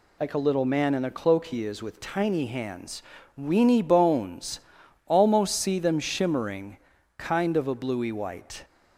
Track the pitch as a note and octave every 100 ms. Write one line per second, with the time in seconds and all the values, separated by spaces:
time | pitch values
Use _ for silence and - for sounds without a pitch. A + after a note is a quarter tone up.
0 | _ _ D3 D3+ C#3+ C#3 B2+ C#3 C#3+ C#3
1 | B2+ - E3 E3 E3 B2 G#2+ G#2 A2 -
2 | - G3 G#3 F3+ B2 B2+ A2 F2+ - -
3 | - - - - C#3 F#3+ A#3+ A#3+ D#3+ F3
4 | F3 D3 F#2+ E2+ - - _ - - _
5 | _ E3+ G#3+ G#3+ F#3+ - - F#3 E3+ D#3+
6 | - - F#3 C#3+ G#2+ G2 G2 G2+ _ _
7 | _ - - E3+ E3+ D#3+ C3+ B2 C3 B2
8 | A#2 G#2+ G2 F2+ - - - _ _